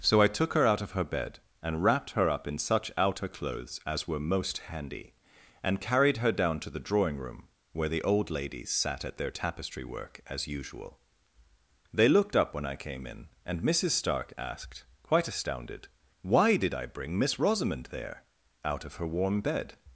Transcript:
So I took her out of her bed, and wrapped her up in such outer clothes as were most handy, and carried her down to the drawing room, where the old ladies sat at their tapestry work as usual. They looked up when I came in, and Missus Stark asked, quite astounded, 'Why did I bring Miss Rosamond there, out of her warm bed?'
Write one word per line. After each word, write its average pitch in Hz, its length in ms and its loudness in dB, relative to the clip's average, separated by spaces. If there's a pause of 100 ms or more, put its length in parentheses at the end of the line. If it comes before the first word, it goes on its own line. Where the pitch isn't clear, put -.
So 107 160 6
I 104 80 8
took 160 280 0
her 151 100 6
out 107 160 4
of 101 100 -6
her 92 120 0
bed, 69 360 -4 (220)
and 80 220 0
wrapped 120 280 2
her 98 160 4
up 73 200 0
in 73 100 -4
such - 400 0
outer 95 300 2
clothes 64 580 -6
as 76 220 -4
were 78 120 -2
most 87 380 0 (120)
handy, 69 440 -8 (500)
and 95 160 0
carried 135 380 2
her 117 140 2
down 85 300 0
to - 100 -8
the 71 80 -6
drawing 87 380 2
room, 62 300 -10 (260)
where 78 160 0
the 80 120 0
old 101 300 2
ladies 69 400 -4
sat - 340 -2
at - 140 -8
their 71 100 -2
tapestry - 540 -6
work 58 440 -10
as 69 200 -6
usual. 65 500 -8 (960)
They 110 160 6
looked 196 260 4
up 101 200 4
when 73 100 -2
I 69 100 -4
came 67 300 -8
in, 57 220 -12 (180)
and 85 180 -2
Missus 165 300 2
Stark 69 460 -2
asked, - 460 -10 (180)
quite 165 240 2
astounded, 60 600 -6 (360)
'Why 170 340 6
did 87 160 2
I 64 140 -4
bring 71 320 -4
Miss 131 180 2
Rosamond 135 540 0
there, 52 320 -8 (420)
out 73 180 -2
of 73 120 -12
her 85 120 -4
warm 95 320 2
bed?' 135 380 -4 (180)